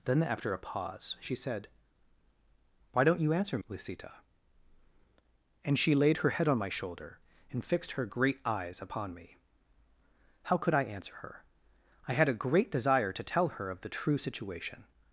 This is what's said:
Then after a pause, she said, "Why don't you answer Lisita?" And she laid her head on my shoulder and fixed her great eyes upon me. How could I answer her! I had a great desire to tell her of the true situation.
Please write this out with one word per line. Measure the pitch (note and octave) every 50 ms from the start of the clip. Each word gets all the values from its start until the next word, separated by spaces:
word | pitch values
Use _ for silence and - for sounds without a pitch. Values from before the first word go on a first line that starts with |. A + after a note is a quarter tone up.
| _
Then | - B2+ D#3 D#3+
after | C#3+ A2+ - - A#2 F#2+
a |
pause, | - - - - G2+ F2+ F2 F#2+ - - - - -
she | - - C3
said, | - - C3+ A#2+ G2+ G2+ - _ _ _ _ _ _ _ _ _ _ _ _ _ _ _ _ _ _ _ _ _ _ _ _
"Why | - B2+
don't | C3+ D#3 F3 E3+
you | D#3 D3+
answer | D#3 F3 G3+ - - G#2+ - -
Lisita?" | G2+ F2+ - - F2+ - - - - - _ _ _ _ _ _ _ _ - _ - _ _ _ _ _ _ _ _ _ _ _ _ _ _ _ _ _ _
And | D3 C#3+ C3+
she | - - D3
laid | C#3 C#3+ D3+ D#3
her | - - C#3
head | - - E3
on | D#3 C#3
my | A2+ G2+ F#2+
shoulder | - - - F2+ E2+ D#2+ D#2 D2+ - _ _ _ _ _ _ -
and | - B2 -
fixed | - F3 E3+ - - -
her | - B2+
great | G2+ - A#2+ B2+ C3+ C3+ - _
eyes | A#2+ A2 G2 F2+ F2 F#2 -
upon | G2 F#2 - A2+ G#2 F#2+ E2+
me. | E2+ E2+ - - _ _ _ _ _ _ _ _ _ _ _ _ _ _ _ _ _ _ _ _ _ _
How | - F#3
could | E3+ - F3 D#3
I | C#3+ C3
answer | G#2+ G#2 G2 - - -
her! | - - - - - - _ _ _ _ _ _ _ _ _ _ _ -
I | - B2
had | C3 D#3
a | C#3+ A#2+
great | G#2+ - B2+ C#3 F#3 B3 -
desire | - C3 A2 C#3 C3+ C3 A2 F#2+ F#2
to | - G2
tell | - - E3+ F3+ D#3
her | - - G2+ F#2+
of | F#2 F#2
the | - G2+ -
true | - - D#3 D3
situation. | C3+ - C3+ - - A#2+ G2 F2+ E2+ - - - - G#2 _ _ _ _ _